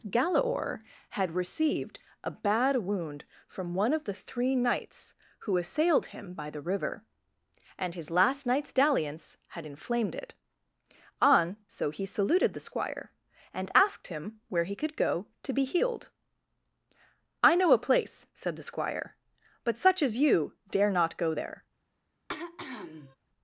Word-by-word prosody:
Galaor 355 - 0 0.3
had 185 -4 -2
received 180 - 0 0.2
a - - -3
bad 240 +6 +2
wound 180 - -4 0.2
from 175 -2 -6
one 215 +9 +2
of 310 -1 -1
the 200 - -3
three 245 +7 -2
knights 245 -1 0 0.2
who 195 -4 0
assailed 305 - +2
him 185 -4 -11
by 150 -4 -7
the 150 -1 -8
river, 185 +6 -3 0.7
and 180 -1 -4
his 165 -2 -7
last 260 +11 +3
night's 270 +4 +1
dalliance 165 - +2
had 170 -2 -9
inflamed 210 +10 -3
it; - - -9 0.9
on 195 -9 +5
so - - -2
he 155 +6 -5
saluted 200 - +2
the - - -7
squire - - -3 0.4
and - - -5
asked 400 +1 +5
him 180 +7 -8
where 170 -2 +1
he 200 +4 -5
could 310 +6 -4
go 180 +5 0 0.2
to 270 - -3
be 275 0 +2
healed? 450 - -1 1.3
I 330 - +9
know 360 -1 +6
a - - +7
place, - - +1
said - - -3
the - - -10
squire, - - -4 0.5
but 235 -2 -1
such 370 +2 +5
as 250 -6 +2
you 265 - +3 0.2
dare 205 +2 +3
not 170 -3 +1
go 165 -2 0
there. 155 - -7
210 Hz, 145 wpm, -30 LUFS, 175-280 Hz, 1.3 s, I